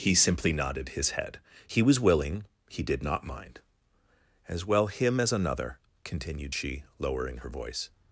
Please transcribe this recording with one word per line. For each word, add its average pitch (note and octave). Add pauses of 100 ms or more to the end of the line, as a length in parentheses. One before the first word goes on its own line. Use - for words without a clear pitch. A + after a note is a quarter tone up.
He F#2+
simply E2+
nodded C2+
his -
head. - (280)
He -
was B2+
willing; F#2+ (220)
he -
did C2+
not D2
mind. - (880)
"As F2
well G#2
him B2
as A#2+
another," C2+ (260)
continued D2
she, C#2 (160)
lowering B1+
her B1+
voice. A#1+ (220)